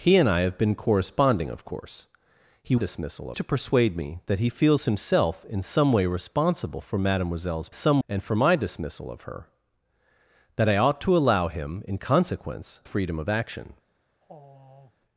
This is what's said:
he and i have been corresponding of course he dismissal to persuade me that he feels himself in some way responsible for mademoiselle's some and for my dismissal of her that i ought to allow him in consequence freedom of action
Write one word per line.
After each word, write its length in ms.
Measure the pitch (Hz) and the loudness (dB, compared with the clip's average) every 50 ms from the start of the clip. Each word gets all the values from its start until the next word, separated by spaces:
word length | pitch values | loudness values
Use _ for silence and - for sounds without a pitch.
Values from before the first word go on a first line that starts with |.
he 140 | - 170 185 | 6 6 6
and 120 | 190 151 | 6 6
i 120 | 110 87 85 | 6 4 4
have 180 | 90 92 92 | 2 0 0
been 160 | - 110 104 104 | 2 0 0 0
corresponding 760 | - - 117 107 95 90 - - - 139 135 120 85 80 65 | 0 2 2 2 2 2 0 2 2 4 4 4 2 -2 -6
of 120 | 57 - - | -8 -10 -10
course 440 | - - - - - - - - _ _ _ _ _ _ _ _ _ _ _ _ | -10 -10 -10 -10 -14 -20 -20 -20 _ _ _ _ _ _ _ _ _ _ _ _
he 120 | - 131 | 0 0
dismissal 560 | 120 110 90 - - 82 73 - - 76 64 - | 0 0 -2 -4 -6 -8 -8 -8 -10 -12 -10 -8
to 100 | - - | -8 -4
persuade 520 | - 147 123 - - - 127 120 110 82 | -4 -4 -4 -2 0 2 2 2 2 0
me 240 | 85 73 71 85 87 _ | -4 -8 -8 -10 -12 _
that 140 | - 101 92 | -4 -2 0
he 100 | 117 120 | 0 -2
feels 340 | - - 151 151 151 127 - | 0 2 2 4 4 2 2
himself 600 | - 107 98 - - 185 170 107 82 80 - - | 0 0 0 0 0 2 2 2 0 -2 -6 -12
in 160 | - 113 98 | -6 -6 -4
some 320 | 98 - - 156 147 143 123 | -4 -2 0 2 2 4 4
way 120 | 104 92 | 4 2
responsible 760 | 90 90 90 - - _ 147 156 175 170 - - 82 71 71 | 2 -2 -4 -6 -6 _ -2 0 0 -2 -2 -6 -8 -8 -10
for 160 | - - - | -8 -4 -4
mademoiselle's 720 | 98 98 98 98 95 92 85 85 80 85 90 82 80 85 - | -2 0 0 0 0 -2 -2 -4 -4 -4 -4 -6 -6 -6 -8
some 320 | - - - 156 143 139 - | -8 -2 2 2 2 2 0
and 160 | - 101 95 - | -2 -6 -6 -4
for 100 | - 110 | -2 0
my 220 | 107 127 160 185 | 2 2 2 2
dismissal 560 | 151 113 85 - - 85 73 - - 76 65 | 2 0 -6 -4 -6 -8 -8 -8 -10 -10 -12
of 100 | 60 - - - | -12 -12 -14 -14
her 200 | - - - _ _ _ _ _ _ _ _ _ _ _ _ _ _ _ _ _ _ _ _ _ _ | -14 -14 -16 _ _ _ _ _ _ _ _ _ _ _ _ _ _ _ _ _ _ _ _ _ _
that 120 | - 110 | 0 2
i 100 | 107 101 | 4 4
ought 220 | 98 113 139 143 - | 4 4 2 2 0
to 140 | - 196 180 | 0 2 4
allow 320 | 170 143 127 107 92 87 | 4 4 4 4 4 2
him 360 | 85 80 82 73 71 82 101 - | -2 -4 -6 -6 -6 -8 -8 -6
in 140 | - 101 95 | -6 -8 -8
consequence 800 | - - 131 170 180 - 101 - - - 60 53 - - - - _ | 0 2 2 2 2 0 -4 -6 -6 -10 -10 -10 -12 -14 -14 -16 _
freedom 360 | - - 107 95 82 85 80 | -6 -4 -4 -2 -2 -4 -4
of 80 | 76 | -2
action 460 | 98 104 110 117 - - - 58 - - _ _ _ _ _ _ _ _ _ _ _ 175 151 143 139 139 135 135 131 135 139 139 120 110 _ _ _ _ | -2 -2 -2 -4 -6 -10 -14 -14 -16 -20 _ _ _ _ _ _ _ _ _ _ _ -20 -20 -20 -20 -20 -20 -20 -20 -20 -20 -20 -20 _ _ _ _ _